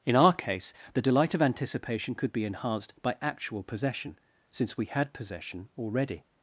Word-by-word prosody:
In 125 -5 +3
our 180 +7 +11
case, 95 - -3 0.2
the - - +2
delight 145 +7 +5
of 175 - +1
anticipation 125 -4 0
could - - -2
be 115 - 0
enhanced 105 +1 -3
by 125 - 0
actual 115 -8 -3
possession: 120 +5 -3 0.3
since - - -3
we 110 - 0
had 140 +4 -1
possession 95 - -9
already. 125 +3 -2
125 Hz, 170 wpm, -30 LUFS, 105-140 Hz, 0.3 s, our